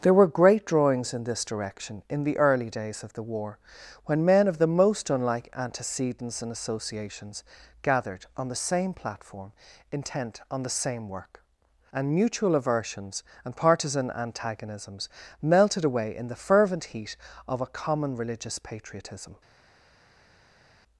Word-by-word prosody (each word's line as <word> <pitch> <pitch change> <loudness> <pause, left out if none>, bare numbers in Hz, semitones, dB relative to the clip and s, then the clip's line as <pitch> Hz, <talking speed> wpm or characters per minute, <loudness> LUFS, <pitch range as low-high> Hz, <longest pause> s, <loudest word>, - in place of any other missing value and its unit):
There 185 +1 +7
were 190 -5 +7
great 200 +3 +8
drawings 140 -8 +3
in 120 -2 -6
this 120 -4 -2
direction 105 -1 -8
in 145 0 -3
the 150 0 0
early 130 -6 +4
days 110 -1 -8
of 110 - -14
the 115 - -8
war, 110 -2 -7 0.5
when 155 +1 +1
men 195 +2 +7
of 185 -4 0
the 165 - +5
most 185 +3 +3
unlike 120 -3 0
antecedents 125 -1 -5
and 115 0 -7
associations 105 -2 -7 0.4
gathered 105 -8 0
on 130 - -6
the 125 - -7
same 180 +7 -1
platform, 100 -3 -11 0.4
intent 130 -6 -6
on 135 -2 -5
the 130 - -5
same 120 -6 -2
work, 95 -2 -13 0.5
and 140 +3 -1
mutual 205 -3 +2
aversions 110 -7 -2 0.2
and 125 0 -11
partisan 150 -5 +3
antagonisms 110 -4 -8 0.3
melted 195 +5 +5
away 120 -7 0
in 120 +2 -9
the 120 -2 -10
fervent 195 -3 +4
heat 110 -2 -10 0.3
of 130 -1 -4
a 130 - -3
common 150 -3 -3
religious 115 -1 -6
patriotism. 110 -3 -14
125 Hz, 145 wpm, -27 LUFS, 110-155 Hz, 0.5 s, great